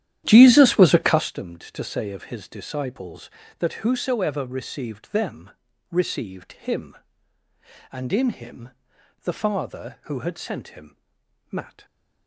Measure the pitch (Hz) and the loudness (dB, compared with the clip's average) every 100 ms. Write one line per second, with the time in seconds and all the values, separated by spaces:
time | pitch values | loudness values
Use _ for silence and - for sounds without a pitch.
0 | _ _ - 220 254 254 269 - 170 - | _ _ 8 10 10 10 6 8 6 6
1 | - 131 - - 92 82 - - 120 131 | 2 0 -2 -10 -12 -14 -14 -12 -8 -6
2 | 104 98 - 113 - 104 - 147 135 131 | -6 -10 -10 -14 -12 -16 -10 -8 -8 -10
3 | 92 82 - - - _ 170 - 220 247 | -14 -14 -20 -20 -20 _ -4 -2 -2 -2
4 | - 240 175 143 127 131 - - 120 104 | -2 -2 -2 -2 -6 -8 -8 -8 -8 -10
5 | - 208 185 80 95 _ _ _ _ 175 | -6 -4 -4 -8 -20 _ _ _ _ -4
6 | 175 - 104 95 - - - 180 73 - | -2 -6 -8 -12 -18 -12 -6 -6 -6 -20
7 | _ _ _ _ _ _ _ - - 127 | _ _ _ _ _ _ _ -20 -14 -10
8 | 127 196 269 - 117 - 120 _ _ _ | -4 -2 -2 -6 -16 -16 -20 _ _ _
9 | _ _ - - 208 202 117 90 110 - | _ _ -8 -4 -4 -4 -6 -10 -14 -16
10 | - 135 143 175 - 180 - - 78 _ | -10 -8 -8 -10 -10 -10 -10 -18 -20 _
11 | _ _ _ _ _ 175 - - _ _ | _ _ _ _ _ -12 -12 -20 _ _
12 | _ _ | _ _